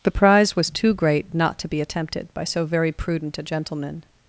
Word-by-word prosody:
The 195 - +2
prize 200 +1 +6
was 170 -1 +1
too 220 +7 +2
great 155 -2 +1
not 165 -1 0
to - - -6
be 155 - -4
attempted 160 +2 -6
by - - -6
so 170 0 -2
very 165 0 0
prudent 155 -1 -5
a - - -8
gentleman. 155 -1 -7
165 Hz, 210 wpm, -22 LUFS, 155-175 Hz, -, prize